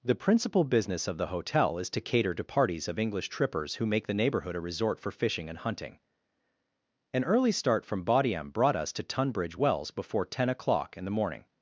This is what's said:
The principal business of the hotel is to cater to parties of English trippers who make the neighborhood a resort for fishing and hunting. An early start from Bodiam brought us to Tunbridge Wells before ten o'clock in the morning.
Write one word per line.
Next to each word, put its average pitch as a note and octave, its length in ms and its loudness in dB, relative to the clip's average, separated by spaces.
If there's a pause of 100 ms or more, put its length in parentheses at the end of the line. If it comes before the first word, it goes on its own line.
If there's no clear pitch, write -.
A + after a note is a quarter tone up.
The A#2+ 120 4
principal G3+ 480 4
business G#2 440 2
of E2+ 120 -4
the F2 80 0
hotel F2 500 0
is F2+ 140 -4
to - 100 -4
cater G#2+ 320 2
to F2+ 100 -4
parties F2+ 460 0
of F2 100 -4
English G#2 300 -2
trippers E2 460 -2
who A#2 120 -2
make G#2+ 200 0
the G#2 80 -2
neighborhood G2+ 420 0
a F2 40 -2
resort F2 380 -2
for G2 140 -6
fishing F2+ 380 -2
and E2+ 80 -10
hunting. F#2+ 400 -6 (1120)
An B2+ 100 -2
early A3+ 300 2
start A#2 320 2
from F#2 220 -4
Bodiam A2+ 440 2
brought B2 260 2
us D#2+ 180 -4
to - 100 -6
Tunbridge G2+ 540 -2
Wells F2+ 340 0
before - 340 -4
ten B2+ 260 -2
o'clock G#2+ 460 0
in F#2 80 -8
the G2 60 -4
morning. F#2+ 360 -2 (160)